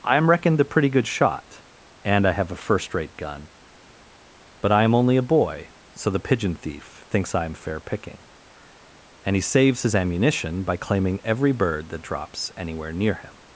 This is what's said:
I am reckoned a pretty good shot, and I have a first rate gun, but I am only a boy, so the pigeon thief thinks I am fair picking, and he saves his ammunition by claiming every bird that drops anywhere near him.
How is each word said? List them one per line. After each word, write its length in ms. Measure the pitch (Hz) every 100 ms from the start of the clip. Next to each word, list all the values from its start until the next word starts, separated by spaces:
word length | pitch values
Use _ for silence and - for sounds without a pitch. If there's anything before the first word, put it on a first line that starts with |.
I 120 | -
am 160 | 139 160
reckoned 280 | 170 170 156
a 60 |
pretty 240 | 139 160 143
good 160 | 131
shot, 560 | 117 - 127 69 - - - - - -
and 240 | 104 101 98
I 40 |
have 200 | 87 85
a 40 |
first 400 | 85 - 101 -
rate 220 | 90 76 -
gun, 320 | 76 71 73 - - - - - - - - - - -
but 120 | 101
I 100 | 104
am 140 | 113
only 200 | 120 123
a 160 | 131 127
boy, 380 | 156 87 76 76 - -
so 160 | - -
the 100 | 95
pigeon 360 | - 123 98
thief 500 | 80 80 73 - - -
thinks 280 | 104 90
I 100 | 92
am 80 | 82
fair 260 | 80 - 78
picking, 420 | - 107 - - - - - - - - - - - -
and 120 | 95
he 80 | 98
saves 400 | - 135 135 123
his 100 | 117
ammunition 720 | 101 90 87 127 - 80 90
by 120 | 95
claiming 460 | 90 - 101 95 98
every 280 | 110 113 139
bird 380 | 123 90 78 80
that 120 | 80
drops 500 | - 73 78 - - -
anywhere 340 | 85 80 78
near 240 | 85 107
him. 260 | 90 - - -